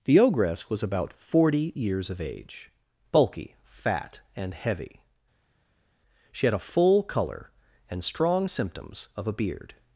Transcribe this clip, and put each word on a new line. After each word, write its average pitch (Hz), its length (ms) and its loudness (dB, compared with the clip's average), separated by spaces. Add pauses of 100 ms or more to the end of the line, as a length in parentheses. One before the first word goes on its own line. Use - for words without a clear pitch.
The 143 140 8
ogress 117 500 2
was 107 120 -4
about 95 320 -4
forty 160 640 2
years 95 340 -2
of 90 120 -8
age, - 500 -10 (400)
bulky, - 540 2
fat, - 560 -6 (160)
and 92 180 -6
heavy. - 460 -8 (1300)
She - 160 0
had 107 60 2
a - 140 -6
full 190 360 4
colour, - 480 -4 (380)
and 90 140 -6
strong 180 440 0
symptoms - 720 -8
of 101 100 -6
a 107 60 -4
beard. 101 400 -6 (220)